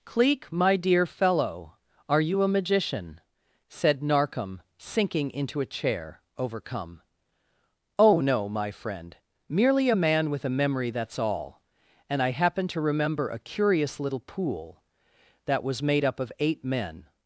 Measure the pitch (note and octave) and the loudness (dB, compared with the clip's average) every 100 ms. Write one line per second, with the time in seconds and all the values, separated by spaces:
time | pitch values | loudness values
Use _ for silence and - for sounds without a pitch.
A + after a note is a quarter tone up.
0 | - A#3 B3+ C#4 - E3+ F#3 G3 F#3 F3+ | -2 2 4 2 -2 2 2 4 4 2
1 | F3 - F#3 F3 A2+ E2+ D#2+ _ _ _ | 2 0 2 2 0 -4 -14 _ _ _
2 | - D3+ D#3 G3 G3 G3 F3+ G3 - A2 | 0 0 2 2 2 2 2 0 0 -6
3 | F2 D#2+ _ _ _ _ _ - D#3+ C#3 | -8 -14 _ _ _ _ _ 0 0 2
4 | D3 D3 C#3+ - F#2+ F#2 _ _ - - | 2 2 2 -2 -6 -8 _ _ -6 -2
5 | G3+ E3 C#3+ C#3 C#3+ D3 C3 - C#3 G2 | 0 0 -2 -4 -4 -4 -4 -2 -2 -2
6 | D#2+ D#2 _ - B2+ A2 - A#2+ E2+ E2+ | -6 -16 _ -8 -6 -6 -8 -8 -8 -12
7 | _ _ _ _ _ _ _ _ _ - | _ _ _ _ _ _ _ _ _ 4
8 | G#3+ G3 C3+ B2 G2+ G#2+ G#2 - A2+ F#2 | 6 6 2 0 -2 -4 -4 -6 -8 -8
9 | E2+ - _ _ _ D#3 B3+ C4+ C4 G#3+ | -12 -20 _ _ _ 2 4 4 2 2
10 | D#3+ D#3 D#3 C#3+ C3+ C3 C#3+ C3+ A#2+ A#2 | 4 2 0 -2 -2 0 0 0 -2 -4
11 | A2+ - A2 F2+ C#2 - _ _ _ _ | -6 -2 -2 -2 -6 -14 _ _ _ _
12 | _ C#3 B2+ B2 F3 G3 F#3 E3 D3+ D3+ | _ -2 -2 0 0 0 -4 -2 0 0
13 | D3+ D3+ C3 A2+ - - G#3 F3 D3 - | 0 -2 -4 -6 -10 -2 2 2 0 -4
14 | C#3 C3+ - - E3+ F2 E2 - _ _ | -6 -6 -8 -4 -4 -4 -8 -18 _ _
15 | _ _ _ _ - C3+ C3 B2 D3 D3 | _ _ _ _ -2 -2 0 -2 0 2
16 | C#3 - B2 - D3+ D#3+ C3 C3 F#2 D#2+ | 0 -2 -8 -2 -2 -2 -4 -4 -4 -10
17 | D#2+ _ | -20 _